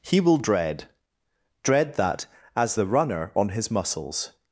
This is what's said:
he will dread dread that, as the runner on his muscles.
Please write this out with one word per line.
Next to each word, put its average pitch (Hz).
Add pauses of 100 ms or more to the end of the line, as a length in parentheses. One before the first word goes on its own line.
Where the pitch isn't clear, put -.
he -
will 170
dread 87 (760)
dread 139
that, 92 (300)
as 117
the 104
runner 104
on 101
his 107
muscles. 85 (180)